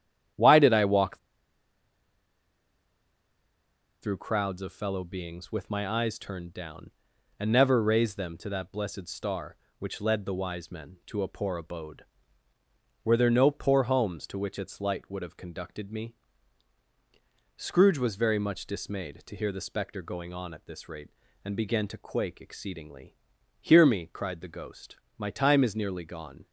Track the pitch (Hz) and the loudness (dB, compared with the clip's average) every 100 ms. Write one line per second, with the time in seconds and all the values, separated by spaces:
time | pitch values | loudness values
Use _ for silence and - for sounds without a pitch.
0 | _ _ _ - 117 156 139 110 104 101 | _ _ _ 4 8 10 8 6 4 4
1 | 95 - _ _ _ _ _ _ _ _ | 2 -4 _ _ _ _ _ _ _ _
2 | _ _ _ _ _ _ _ _ _ _ | _ _ _ _ _ _ _ _ _ _
3 | _ _ _ _ _ _ _ _ _ _ | _ _ _ _ _ _ _ _ _ _
4 | 107 95 - 107 98 90 95 - 104 95 | -6 -6 -2 -2 -2 -6 -10 -6 -6 -4
5 | 87 92 85 85 - 107 - 101 98 113 | -6 -8 -8 -10 -8 -8 -4 -6 -2 -2
6 | 117 - - 92 87 90 82 80 87 _ | -4 -6 -10 -10 -10 -12 -12 -14 -18 _
7 | _ _ _ _ 107 120 135 127 107 110 | _ _ _ _ 2 4 6 4 4 2
8 | 117 101 87 85 104 95 92 104 101 - | 2 -2 -8 -6 -6 -6 -6 -6 -6 -8
9 | 87 - 107 92 78 - _ _ 101 - | -12 -8 -6 -6 -8 -16 _ _ -10 -4
10 | 104 110 98 92 92 90 85 85 76 92 | -2 0 -2 -4 -4 -6 -10 -14 -14 -18
11 | - 104 95 - 101 87 82 85 78 76 | -8 -6 -6 -4 -4 -4 -6 -8 -8 -14
12 | - _ _ _ _ _ _ _ _ _ | -20 _ _ _ _ _ _ _ _ _
13 | 113 117 120 120 139 - - 135 117 131 | 2 4 6 6 6 4 2 4 4 2
14 | 104 82 - 98 98 - 92 - 98 95 | 2 -2 -8 -6 -4 -4 -8 -4 -2 -2
15 | - 98 90 - 90 85 87 - 101 110 | -4 -8 -8 -10 -12 -10 -10 -10 -8 -8
16 | 113 _ _ _ _ _ _ _ _ _ | -10 _ _ _ _ _ _ _ _ _
17 | _ _ _ _ _ _ - 170 196 151 | _ _ _ _ _ _ -2 4 4 4
18 | 123 98 113 107 101 95 - 98 - 101 | -2 0 0 0 -2 -6 -8 -8 -6 -8
19 | 82 92 - 98 104 95 - 104 98 98 | -8 -12 -16 -6 -6 -6 -6 -6 -6 -8
20 | 82 90 87 90 90 78 - 78 - 78 | -8 -8 -8 -8 -10 -12 -14 -16 -12 -14
21 | 73 _ _ _ 104 101 104 113 104 110 | -14 _ _ _ -6 -4 -2 -2 -2 -8
22 | - 120 98 - - - 101 82 76 69 | -6 -4 -4 -6 -18 -12 -10 -10 -12 -16
23 | - _ _ _ _ _ - 170 156 101 | -18 _ _ _ _ _ 8 8 10 4
24 | 82 - 98 87 87 85 71 - - - | -4 -8 -8 -6 -10 -12 -12 -14 -20 -20
25 | _ - 104 - 139 143 123 101 101 92 | _ -8 -8 0 2 4 2 0 -4 -4
26 | 80 85 76 69 - | -8 -12 -12 -16 -20